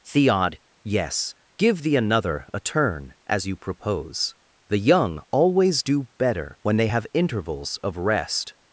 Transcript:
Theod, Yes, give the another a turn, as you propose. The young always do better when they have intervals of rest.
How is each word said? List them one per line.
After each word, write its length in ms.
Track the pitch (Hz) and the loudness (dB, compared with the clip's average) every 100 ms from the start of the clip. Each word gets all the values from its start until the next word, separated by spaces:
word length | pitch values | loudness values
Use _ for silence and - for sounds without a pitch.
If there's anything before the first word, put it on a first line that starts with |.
Theod, 560 | - 143 135 98 90 87 _ _ | 0 4 4 4 0 -2 _ _
Yes, 520 | 104 101 78 - - - _ - | -4 -2 -2 -6 -6 -12 _ 0
give 260 | 220 185 | 2 2
the 120 | 147 | 2
another 520 | 139 107 113 92 73 - | 2 4 2 0 -4 -6
a 60 | - | -8
turn, 540 | - 156 131 78 69 - - | -4 0 0 -2 -12 -16 -4
as 180 | 101 | -4
you 100 | 95 | -4
propose. 800 | 90 - 87 104 90 78 - - _ _ _ _ | -8 -8 -6 -4 -4 -6 -6 -8 _ _ _ _
The 120 | 104 | 0
young 420 | 107 180 110 78 - | 4 4 2 -4 -2
always 520 | 127 175 185 190 151 | 2 2 4 2 0
do 240 | - 143 127 _ | 0 -2 -2 _
better 400 | 127 92 71 - | 0 0 -6 -4
when 160 | 104 110 | 0 2
they 100 | |
have 220 | 110 117 - | 2 0 -2
intervals 680 | 156 175 113 80 71 71 - | -2 0 -2 -6 -8 -8 -6
of 140 | 101 87 | -6 -2
rest. 580 | 95 104 71 - - - _ | 0 0 -2 -6 -8 -16 _